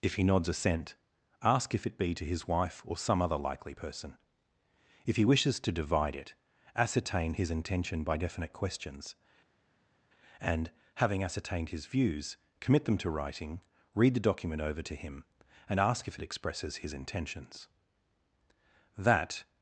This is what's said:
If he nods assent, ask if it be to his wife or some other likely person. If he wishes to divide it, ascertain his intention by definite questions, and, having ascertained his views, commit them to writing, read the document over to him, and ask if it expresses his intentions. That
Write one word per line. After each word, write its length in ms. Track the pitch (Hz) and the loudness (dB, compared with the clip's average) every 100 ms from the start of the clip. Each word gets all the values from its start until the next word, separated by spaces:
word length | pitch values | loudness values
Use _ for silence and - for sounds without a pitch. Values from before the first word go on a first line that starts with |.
If 140 | 95 | -2
he 80 | - | 4
nods 260 | 95 95 87 | 6 6 4
assent, 460 | 85 95 82 78 - _ _ _ _ | 0 0 0 -4 -16 _ _ _ _
ask 320 | 113 127 - | 2 4 2
if 100 | 104 | -2
it 120 | - - | -2 -2
be 160 | 87 | -2
to 100 | 85 | 0
his 220 | 78 82 - | -2 -4 0
wife 340 | 85 90 - | 0 0 -4
or 120 | - 85 | -8 -6
some 240 | - 98 | 0 2
other 160 | 87 76 | 2 0
likely 380 | 69 67 - | -2 -6 -12
person. 440 | 71 76 - 73 - _ _ _ _ _ _ _ _ | -10 -10 -10 -14 -16 _ _ _ _ _ _ _ _
If 120 | - 107 | -2 4
he 80 | |
wishes 360 | 107 135 - - | 6 6 4 0
to 120 | - | -2
divide 440 | 82 73 80 76 71 | -2 2 2 2 -4
it, 180 | 67 - _ _ - - | -12 -20 _ _ -8 0
ascertain 580 | 117 127 - 95 80 | 2 0 0 -2 0
his 180 | 82 85 | 0 0
intention 540 | 82 80 90 87 82 | -2 0 -2 -2 -4
by 140 | 78 78 | -2 0
definite 340 | 87 - 82 | -2 -4 -8
questions, 640 | - 95 - - 69 - - _ _ _ _ _ _ _ _ _ _ - - | -4 -6 -6 -12 -12 -16 -18 _ _ _ _ _ _ _ _ _ _ -20 -6
and, 320 | - 80 80 _ _ | 0 0 -2 _ _
having 280 | - 113 98 | 0 0 2
ascertained 480 | 92 - - 90 82 | -2 -4 -4 -4 -4
his 160 | 80 - | -6 -4
views, 500 | 131 120 73 71 - _ _ | 0 2 0 -8 -14 _ _
commit 240 | - 143 | 4 4
them 120 | 139 101 | 4 0
to 120 | 87 | 0
writing, 500 | 76 71 - 76 82 _ _ _ | -2 -6 -8 -10 -10 _ _ _
read 180 | 101 127 | 4 4
the 60 | 123 | 6
document 420 | 107 92 87 78 | 2 0 -2 -2
over 220 | 76 76 | -2 -4
to 120 | 80 | -8
him, 300 | - 78 69 - _ _ - - | -8 -10 -12 -16 _ _ -20 -2
and 100 | 98 | 2
ask 280 | 101 120 - | 2 2 -6
if 100 | - | -10
it 60 | |
expresses 540 | 78 - 90 - 76 - | -10 -6 -6 -6 -8 -8
his 160 | 76 | -8
intentions. 760 | 71 71 98 80 - - - - _ _ _ _ _ _ _ _ _ _ _ _ - | -8 -6 -6 -6 -8 -14 -18 -20 _ _ _ _ _ _ _ _ _ _ _ _ 0
That 480 | 98 98 80 - - _ | 4 4 2 -10 -14 _